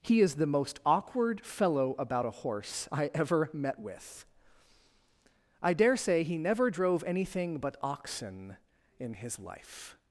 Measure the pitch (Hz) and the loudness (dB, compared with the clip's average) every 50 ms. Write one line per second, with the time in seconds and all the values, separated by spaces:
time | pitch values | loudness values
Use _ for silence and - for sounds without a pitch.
0 | - - 233 226 202 170 135 147 160 147 143 143 139 - - - - 143 156 190 | 4 4 6 6 6 4 4 2 2 2 4 2 0 0 -6 0 4 4 4 4
1 | - - - 254 233 233 226 202 - - - - 214 180 156 139 135 131 131 - | 2 -2 0 0 2 2 0 -4 -8 -14 0 2 4 4 4 4 2 2 0 -2
2 | 135 113 127 123 120 113 104 - - 131 107 104 101 - - - - - - 139 | -2 0 0 0 0 -2 -4 -4 -4 -4 -4 -4 -6 -6 -10 -10 -8 -4 -2 -2
3 | 147 147 - 156 160 - 175 156 156 151 - 151 139 135 - - 107 101 90 - | -2 0 0 -2 0 2 2 2 2 0 -2 -4 -4 -4 -4 -6 -10 -12 -12 -12
4 | - - - - - _ _ - _ - - - _ _ _ _ _ _ _ _ | -14 -18 -18 -18 -20 _ _ -20 _ -20 -20 -20 _ _ _ _ _ _ _ _
5 | _ _ _ _ _ _ _ _ _ _ _ _ - 175 180 151 214 240 262 233 | _ _ _ _ _ _ _ _ _ _ _ _ 0 0 4 6 6 4 4 2
6 | - 208 175 165 165 147 170 160 156 185 220 220 254 247 175 170 185 180 180 165 | 2 2 2 2 2 0 -2 0 0 0 2 2 2 0 2 2 2 2 2 2
7 | - 180 175 185 190 - - 185 175 175 160 135 123 139 - - - 139 143 - | 0 0 -2 -2 -2 -2 -2 -4 -4 -2 -4 -4 -4 -6 -6 -4 -4 -4 -4 -6
8 | - - - - 123 101 95 95 95 95 98 - _ _ _ _ _ _ _ _ | -8 -10 -10 -8 -8 -10 -10 -12 -14 -14 -16 -18 _ _ _ _ _ _ _ _
9 | 127 117 113 92 117 120 - - 95 90 90 - - - - - - - - _ | -10 -10 -8 -10 -10 -10 -10 -10 -12 -14 -14 -14 -16 -20 -18 -18 -18 -18 -20 _
10 | _ _ | _ _